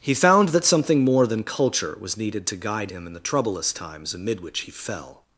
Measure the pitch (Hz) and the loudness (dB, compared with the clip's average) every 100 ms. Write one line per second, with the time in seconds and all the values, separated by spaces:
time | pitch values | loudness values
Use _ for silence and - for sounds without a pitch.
0 | - 131 180 196 196 165 - 165 143 151 | -2 4 6 6 6 4 4 2 4 4
1 | 131 131 120 110 107 - 131 - 80 - | 4 4 4 0 -4 0 0 0 -4 -8
2 | 95 107 107 101 87 95 104 110 101 92 | -8 -4 -4 -2 -6 -6 -6 -4 -6 -10
3 | 85 85 - 143 113 92 - - 82 78 | -12 -10 -2 0 0 -2 -4 -6 -10 -10
4 | 78 90 101 104 85 - - - - 92 | -10 -6 -4 -4 -6 -8 -8 -12 -10 -10
5 | 67 - _ | -12 -20 _